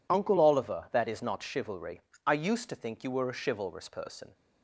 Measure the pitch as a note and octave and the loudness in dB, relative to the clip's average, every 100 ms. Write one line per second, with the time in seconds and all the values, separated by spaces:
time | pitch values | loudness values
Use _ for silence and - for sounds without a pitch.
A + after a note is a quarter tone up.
0 | _ F#3 G3+ F#3+ D3+ C#3 B2 F2 - B2 | _ 2 4 6 8 6 0 -6 0 0
1 | A2+ G#2+ A#2+ G2 - C#3 A2 F#2 E2 F2 | 0 -4 -4 -4 -4 -6 -4 -6 -8 -12
2 | _ _ - D3+ E3 A#3 - C3+ A#2 A2 | _ _ 0 0 2 -2 -4 -8 -8 -8
3 | C3 B2+ B2+ B2 - G#2+ F#2+ E2 - - | -4 -2 -2 -2 -4 -2 -6 -8 -14 -12
4 | - - - G#2 _ _ | -12 -12 -18 -20 _ _